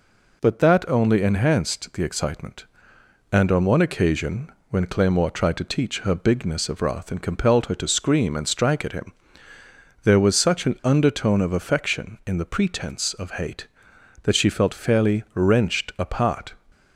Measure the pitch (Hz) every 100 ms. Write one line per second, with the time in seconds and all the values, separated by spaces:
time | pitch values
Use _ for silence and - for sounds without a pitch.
0 | _ _ _ _ 117 - 156 180 - 123
1 | 110 110 101 98 135 139 78 - - -
2 | 82 - 73 76 - - - _ _ _
3 | _ _ _ 101 95 92 92 135 170 -
4 | 87 78 76 101 156 _ _ 95 90 -
5 | 95 90 82 - 90 82 90 - 123 -
6 | 101 90 113 123 87 78 - 76 82 69
7 | - 90 - 82 117 120 - 92 90 -
8 | - 151 98 76 76 - 123 151 - -
9 | - _ _ - - - - - _ _
10 | 110 101 101 98 - 175 135 117 127 147
11 | 147 - 110 101 90 87 - 143 - -
12 | - 110 - 90 82 - 196 - 80 69
13 | - - 90 - 80 - - _ _ _
14 | - - - - 107 - 98 - - 113
15 | 110 107 - - 92 117 95 - - -
16 | 90 - 117 - - - _ _ _